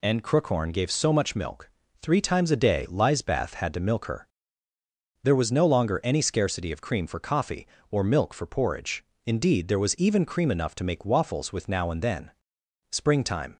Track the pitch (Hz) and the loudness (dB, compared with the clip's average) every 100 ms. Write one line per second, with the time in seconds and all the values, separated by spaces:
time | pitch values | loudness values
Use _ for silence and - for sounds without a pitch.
0 | 101 113 - 151 - 87 82 85 90 - | 0 -2 2 0 2 -2 0 -2 -2 0
1 | 156 156 - 107 76 - - _ _ _ | 2 2 2 -2 -4 -8 -20 _ _ _
2 | - 185 - 180 170 139 117 76 65 87 | 0 2 2 0 2 4 4 2 -2 0
3 | 120 143 - 71 - - 82 85 95 117 | 2 2 0 -2 -2 -4 -6 -2 -2 -2
4 | - 58 - _ _ _ _ _ _ _ | -4 -10 -10 _ _ _ _ _ _ _
5 | _ _ 131 135 113 131 175 127 117 92 | _ _ 2 2 2 2 4 4 2 0
6 | 120 151 - - 98 - 87 73 - 110 | 0 0 0 0 0 -2 -6 -6 -4 -4
7 | 80 78 - 147 - - - - _ 104 | -2 -8 -2 -2 -2 -8 -10 -20 _ 0
8 | 98 143 101 - - - 117 76 - - | 2 2 0 -6 -6 -2 -2 -2 -6 -10
9 | _ _ - 113 170 120 85 101 101 - | _ _ -2 0 2 0 2 0 0 2
10 | 190 208 165 - 160 87 78 - 92 85 | 2 2 0 0 0 0 -4 -4 -4 -4
11 | 101 135 - 78 - 92 - 95 87 82 | 0 0 0 -6 -6 -8 -4 -2 -2 -2
12 | 117 90 - _ _ _ _ _ _ - | -2 -4 -10 _ _ _ _ _ _ -2
13 | 147 147 123 85 67 | 0 2 0 -4 -6